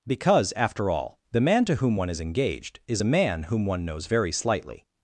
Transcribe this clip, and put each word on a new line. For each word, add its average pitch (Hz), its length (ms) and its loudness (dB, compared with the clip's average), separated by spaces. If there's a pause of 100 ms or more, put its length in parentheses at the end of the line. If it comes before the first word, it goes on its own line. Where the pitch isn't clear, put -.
Because, 135 480 4
after 107 340 0
all, 73 300 -2 (120)
the 117 100 2
man 214 240 4
to 180 100 2
whom 120 220 0
one 92 140 -2
is 82 120 -6
engaged 82 680 -4
is 110 140 -2
a - 40 0
man 113 400 0
whom 107 220 -2
one 90 200 -2
knows 78 220 -6
very 110 260 0
slightly." 92 540 -4 (180)